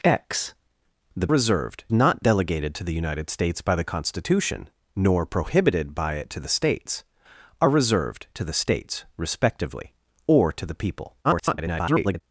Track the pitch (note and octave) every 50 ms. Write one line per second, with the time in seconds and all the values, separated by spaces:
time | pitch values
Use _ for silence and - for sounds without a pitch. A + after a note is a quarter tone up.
0 | - E3+ C3+ - _ _ - - - - - _ _ _ _ _ _ _ _ _
1 | _ _ _ F#2+ F2+ C3+ D#3 C#3+ A#2 A2+ G#2 D#2+ B1+ A1 - - - - A2+ A2
2 | B2+ E3 F3+ - - A#2+ A2 G2 F#2 D#2+ E2 D#2 D2 D2+ D2+ - F2+ E2+ D#2+ E2
3 | E2 D#2+ D2+ D2+ D#2 - - - F2+ F2 E2+ - - G2+ F#2 E2+ E2 - - D#2+
4 | C#2+ - - F#2 - - F3+ G2+ - - - - - - _ _ _ _ _ G2
5 | F#2+ G2 F#2 F2 E2 - - F#2 E2+ - - F#3 F#3+ D#3+ - E2+ D2+ C#2+ D2 D#2+
6 | D#2+ D#2 D2+ D2+ B1 - - - D2+ D#2+ - - - D#3 - - _ - - -
7 | _ _ _ _ _ - - - - _ _ _ E3 C#3+ C#3 D#3 C3 A2+ A2+ F2+
8 | C#2+ A#1 - - - _ _ - F#2+ D#2 D#2 - - - - - - - - -
9 | - - _ - E2 - - - - F#2+ - - - C2+ B1+ A#1 - - _ _
10 | _ _ _ _ _ - D#3+ C#3 F#2 D#2 - - - D2+ D#2 _ - F#2+ - -
11 | - - _ _ _ C#3+ F3 E3+ - - - - D#3 F3 E3+ D#2+ F2 - D3+ E3
12 | - - F#2 E2 _ _